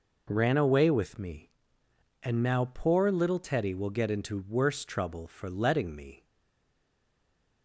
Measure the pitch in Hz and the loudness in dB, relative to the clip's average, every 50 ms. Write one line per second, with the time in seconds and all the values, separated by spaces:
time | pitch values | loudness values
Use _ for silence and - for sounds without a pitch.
0 | _ _ _ _ _ - 104 107 113 120 131 147 147 135 131 135 151 165 151 113 | _ _ _ _ _ -2 0 2 2 4 4 4 4 4 6 6 6 6 4 2
1 | 92 - - - 98 90 78 73 - _ _ _ _ _ _ _ _ _ _ _ | 0 -2 -6 -10 -10 -8 -10 -12 -16 _ _ _ _ _ _ _ _ _ _ _
2 | _ _ _ _ - 127 117 117 120 127 127 127 127 127 - - - 160 170 185 | _ _ _ _ -6 -2 0 0 2 2 2 0 -2 -2 -6 -2 0 2 2 4
3 | 196 208 196 170 170 170 180 175 - - - 123 104 98 92 92 101 101 101 120 | 4 2 2 2 2 0 0 -2 -2 -2 -2 0 0 0 -2 -2 -4 -2 0 -2
4 | 113 107 107 101 95 - 104 98 95 98 107 123 131 143 139 - - - - - | 0 0 0 -2 -2 -4 -6 -6 -6 -2 0 2 2 2 0 -2 -10 -8 -4 -4
5 | 92 85 85 82 82 - - - - 92 90 98 113 127 156 156 104 82 76 73 | -4 -4 -6 -10 -12 -14 -14 -12 -10 -8 -4 0 0 0 2 0 -2 -4 -8 -10
6 | 71 69 - - _ _ _ _ _ _ _ _ _ _ _ _ _ _ _ _ | -14 -16 -18 -20 _ _ _ _ _ _ _ _ _ _ _ _ _ _ _ _
7 | _ _ _ _ _ _ _ _ _ _ _ _ | _ _ _ _ _ _ _ _ _ _ _ _